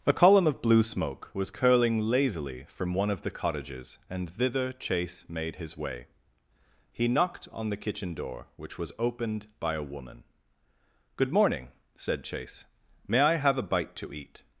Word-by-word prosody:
A - - +7
column 190 -1 +8
of 140 -7 0
blue 115 -1 +7
smoke 110 +1 -3
was 95 0 -2
curling 120 -3 +4
lazily 105 - 0
from 90 +2 -4
one 100 +2 +1
of 100 - -3
the - - -3
cottages, 65 -2 -5
and 90 -1 -4
thither 130 +7 -1
Chase 90 -8 -3
made 80 0 -5
his 80 -4 -7
way. - - -6 0.8
He 120 - 0
knocked 160 +9 +1
on 110 -1 -4
the 100 - -2
kitchen 95 -4 -4
door, 60 -4 -8
which - - -12
was - - -4
opened 115 -3 -2
by 80 -1 -1
a 75 - -3
woman. 70 -3 -11 0.9
"Good - - +2
morning," 65 - +3 0.3
said - - -3
Chase. - - -7 0.4
"May 120 - +4
I 150 +4 +6
have 140 -4 +3
a - - -1
bite 95 - -1
to - - -7
eat?" 75 -1 -12
105 Hz, 175 wpm, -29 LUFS, 80-125 Hz, 0.9 s, column